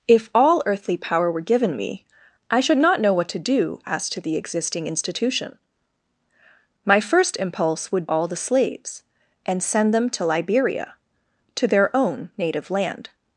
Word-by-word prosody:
If 225 Hz, -1 st, +6 dB
all 295 Hz, +8 st, +6 dB
earthly 200 Hz, -3 st, -2 dB
power 170 Hz, +1 st, 0 dB
were 165 Hz, -1 st, -5 dB
given 230 Hz, +7 st, +1 dB
me, -, -, -7 dB, 0.5 s
I 235 Hz, +2 st, +4 dB
should 300 Hz, +3 st, +3 dB
not 340 Hz, +6 st, +4 dB
know 205 Hz, -2 st, +4 dB
what 175 Hz, -1 st, -1 dB
to 195 Hz, -, -5 dB
do 260 Hz, +10 st, -1 dB
as -, -, -3 dB
to 185 Hz, -, -6 dB
the 160 Hz, -2 st, -3 dB
existing 165 Hz, 0 st, -4 dB
institution. 185 Hz, +10 st, -3 dB, 1.3 s
My 200 Hz, 0 st, +6 dB
first 360 Hz, -, +2 dB
impulse 170 Hz, -3 st, -3 dB
would 185 Hz, -4 st, -2 dB
all 160 Hz, +2 st, 0 dB
the 180 Hz, -, -7 dB
slaves, 260 Hz, +9 st, -2 dB, 0.4 s
and 185 Hz, -2 st, -2 dB
send 215 Hz, +2 st, +2 dB
them 230 Hz, +2 st, +2 dB
to 185 Hz, -, -3 dB
Liberia, 170 Hz, +10 st, 0 dB, 0.6 s
to 245 Hz, -, +1 dB
their 200 Hz, +1 st, +3 dB
own 260 Hz, -1 st, -1 dB
native 160 Hz, -5 st, -4 dB
land. 195 Hz, +1 st, -4 dB
200 Hz, 160 wpm, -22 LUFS, 170-245 Hz, 1.3 s, If